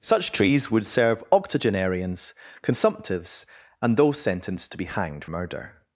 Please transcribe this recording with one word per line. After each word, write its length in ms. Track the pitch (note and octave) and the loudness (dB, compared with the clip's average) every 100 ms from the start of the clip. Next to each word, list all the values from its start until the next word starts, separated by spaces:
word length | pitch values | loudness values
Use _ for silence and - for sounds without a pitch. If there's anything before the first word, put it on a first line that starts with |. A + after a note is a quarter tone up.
Such 300 | - A3 - | 2 2 2
trees 400 | - G2 C#3+ - | 2 4 4 2
would 140 | A2 | 0
serve 380 | G#2 - A#2 A2 - | 2 2 2 0 2
octogenarians, 1000 | G3 F#3+ C#3+ A#2 G2 F#2+ F#2 F#2 F2+ - - - - | 2 4 0 0 2 0 0 -4 -6 -10 -16 -20 -6
consumptives 840 | - B2 A3 D3+ - F#2 F2+ - - - - _ | -2 2 2 0 -6 -6 -4 -10 -12 -20 -20 _
and 160 | A#2+ A2+ | 2 4
those 220 | D3 C#3+ | 4 2
sentenced 520 | - F2+ F#2+ F2+ - | -2 -2 -4 -8 -8
to 60 | - | -8
be 80 | |
hanged 400 | F2+ - E2+ D2 D2+ | -6 -4 -4 -6 -10
murder. 480 | E2 F2 C#2 C2 - _ | -8 -8 -10 -12 -20 _